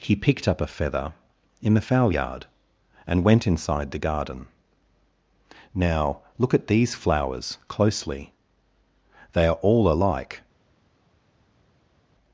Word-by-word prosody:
He 105 - +2
picked 140 +7 0
up - - +2
a - - -2
feather - - -4 0.5
in 105 - +4
the 110 - +3
fowl 125 -1 +3
yard, 70 -8 -3 0.6
and 90 +1 0
went 110 +2 +6
inside 75 -5 -1
the - - -7
garden. 75 -2 -5 1.3
"Now 80 -5 0 0.2
look - - +1
at - - +1
these 120 +3 +3
flowers 70 -8 -2
closely; 105 -10 -2 1.0
they 85 -1 +4
are 85 - +1
all 105 -2 +4
alike. 80 -4 -1
90 Hz, 115 wpm, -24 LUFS, 75-110 Hz, 1.3 s, went